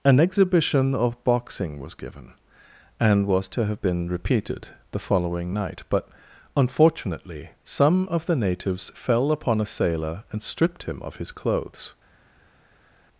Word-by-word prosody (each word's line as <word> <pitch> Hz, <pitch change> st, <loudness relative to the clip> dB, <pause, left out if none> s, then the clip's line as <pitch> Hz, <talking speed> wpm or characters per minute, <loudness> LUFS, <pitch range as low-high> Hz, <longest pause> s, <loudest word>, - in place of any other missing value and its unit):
An 135 Hz, -1 st, +7 dB
exhibition 170 Hz, -7 st, +4 dB
of 120 Hz, 0 st, -1 dB
boxing 100 Hz, -, -1 dB
was 70 Hz, -, -8 dB
given, -, -, -14 dB, 0.7 s
and 100 Hz, -2 st, +4 dB
was 95 Hz, -1 st, +2 dB
to 115 Hz, 0 st, -1 dB
have 105 Hz, 0 st, -5 dB
been 85 Hz, -2 st, 0 dB
repeated 90 Hz, 0 st, -2 dB, 0.2 s
the -, -, -2 dB
following 85 Hz, 0 st, -1 dB
night, 105 Hz, -2 st, -4 dB
but -, -, 0 dB, 0.5 s
unfortunately 135 Hz, -, +2 dB
some 180 Hz, +6 st, +3 dB
of 170 Hz, -3 st, -2 dB
the 170 Hz, -3 st, +1 dB
natives 95 Hz, -3 st, -1 dB
fell 130 Hz, +5 st, +1 dB
upon 120 Hz, -7 st, 0 dB
a 105 Hz, -, -1 dB
sailor 80 Hz, -1 st, -1 dB
and 105 Hz, -, -5 dB
stripped 170 Hz, +9 st, 0 dB
him -, -, -7 dB
of -, -, -10 dB
his -, -, -7 dB
clothes. 480 Hz, +3 st, -4 dB
115 Hz, 140 wpm, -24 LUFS, 95-150 Hz, 0.7 s, An